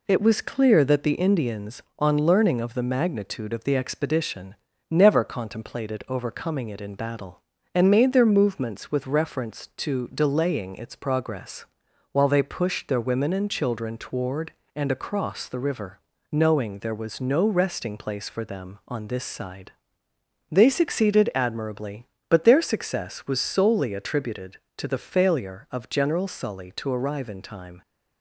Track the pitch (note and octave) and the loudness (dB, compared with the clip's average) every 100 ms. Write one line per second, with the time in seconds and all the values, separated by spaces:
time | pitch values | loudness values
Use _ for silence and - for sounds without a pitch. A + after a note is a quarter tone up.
0 | - F#3+ G#3+ A3 - - C4+ F#3 C3+ D3 | 2 4 4 2 -2 2 6 6 6 4
1 | D3+ C#3+ F#3+ G3 B2 A2 G#2 - _ - | 2 2 2 2 0 -4 -8 -12 _ -2
2 | D3+ D3 D3+ F#3+ G#3+ A#2+ A#2 A#2+ B2 B2+ | 0 2 4 4 4 2 -2 -2 -2 0
3 | F3 C3 G2 - G#2+ A2+ - C3+ B2+ - | -2 -4 -8 -8 -6 -4 0 -2 -2 -6
4 | C3+ D#3+ - F#2+ F#2+ - _ _ _ E3 | -2 0 -2 -10 -14 -18 _ _ _ 6
5 | G#3 C#3+ A2 B2+ A2+ A2 - B2 G#2+ G#2+ | 6 6 0 -6 -6 -8 -8 -8 -6 -8
6 | - B2+ A#2 - E3 D3+ A2+ G2+ G2+ G2 | -6 -4 -4 -6 -4 -4 -6 -8 -10 -8
7 | A2+ A#2 F#2+ - _ _ _ F3+ F#3 G3+ | -8 -8 -12 -16 _ _ _ 2 6 6
8 | B3+ B3+ A#3 G3+ G3+ - A#2+ G2+ - D3 | 6 6 6 6 4 0 -6 -6 -4 -4
9 | C3 D3 D#3+ - A#2 - - - - C3 | 0 0 0 -4 -6 -8 -18 -8 -4 -2
10 | A#2+ C#3+ D3 D3 E3+ C#3 F#2+ F#2+ A#2 - | -4 0 0 2 0 -2 -6 -10 -12 -8
11 | C#3 C3 B2 - - - - _ _ _ | -2 -2 -2 -10 -10 -18 -18 _ _ _
12 | _ C#3+ C#3 C#3+ C#3 - F3+ - - B2+ | _ 2 4 4 0 -2 -2 -2 -2 -2
13 | A#2 B2+ C#3+ F#3+ G3+ - C3+ A2+ A2+ A2+ | 0 0 0 -2 -4 -2 -4 -2 -6 -8
14 | - B2+ B2+ C#3+ D#3+ _ _ - C#3+ C3 | -6 -4 -4 -4 -8 _ _ -6 -4 -4
15 | - G#3 A#2+ - - B2+ C#3 C3+ G2 - | -2 -2 -2 -6 -8 -4 -4 -4 -10 -12
16 | _ _ _ D3+ D#3+ D#3 A2+ G2 A2+ G#2+ | _ _ _ 2 4 2 0 -4 -6 -4
17 | A2 - B2+ C#3+ G#3+ F3+ F#3 - A2+ G#2 | -6 -4 -2 2 2 2 0 -2 -8 -6
18 | - G#2 - - A2 G2 F#2 G2+ _ A#2+ | -6 -6 -6 -8 -8 -8 -10 -16 _ -8
19 | G#2+ B2 - - G2 F#2+ F#2 _ _ _ | -6 -6 -6 -10 -10 -10 -18 _ _ _
20 | _ _ _ _ _ D#3+ B3+ - D#4+ - | _ _ _ _ _ 6 6 6 -2 2
21 | G#3+ G#3 G3+ C3+ B2 A2+ A2 G2+ G#2 G#2+ | 4 4 2 0 -2 -4 -8 -8 -10 -10
22 | - _ _ E3 A3+ C#4+ - G#3 - A2+ | -16 _ _ 6 8 6 4 -4 -2 -6
23 | F#2 - - C3+ - - G3+ A3 B2+ G2 | -6 -10 -6 -4 -2 2 2 2 0 -4
24 | - D3 C3 G2+ F#2 - _ - C3 C3 | -4 -4 -4 -8 -12 -16 _ -10 -6 -6
25 | - F3+ F#3+ D3+ F#2+ F#2+ - B2+ A#2 - | 0 2 2 2 -4 -12 -8 -8 -4 -2
26 | C#3 E3+ F#3+ - A#2 F#2+ F#2 - C#3 B2 | 0 0 -4 -6 -8 -8 -10 -8 -4 -2
27 | C3+ D3 A#2 F#2+ - G2 F2+ F#2 _ _ | -2 -4 -8 -10 -12 -12 -12 -16 _ _
28 | _ _ | _ _